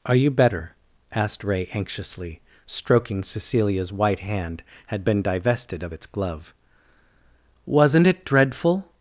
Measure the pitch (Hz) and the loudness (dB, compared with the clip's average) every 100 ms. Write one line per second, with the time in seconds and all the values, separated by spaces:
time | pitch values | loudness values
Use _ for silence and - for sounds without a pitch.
0 | - 127 143 135 123 92 80 _ _ _ | 2 2 4 4 2 2 -10 _ _ _
1 | _ 110 107 - 101 92 90 104 92 - | _ -4 -4 -4 -2 -2 -2 -6 -6 -8
2 | 95 - 85 80 _ _ - - - 120 | -10 -10 -10 -14 _ _ -10 -10 2 2
3 | 117 98 - 107 - 120 104 95 92 98 | 2 -6 -6 -8 -2 0 0 0 -4 0
4 | 104 95 98 104 85 82 _ - - 104 | 0 0 -4 -6 -6 -10 _ -20 -8 -4
5 | 95 104 98 92 104 120 - 87 85 82 | 0 0 0 0 0 -2 -4 -10 -8 -12
6 | - 101 95 78 78 _ _ _ _ _ | -10 -6 -6 -6 -14 _ _ _ _ _
7 | _ _ _ _ _ _ - 139 147 160 | _ _ _ _ _ _ -2 4 6 6
8 | 175 180 - 139 135 - 170 190 - _ | 4 2 0 2 2 2 0 0 -6 _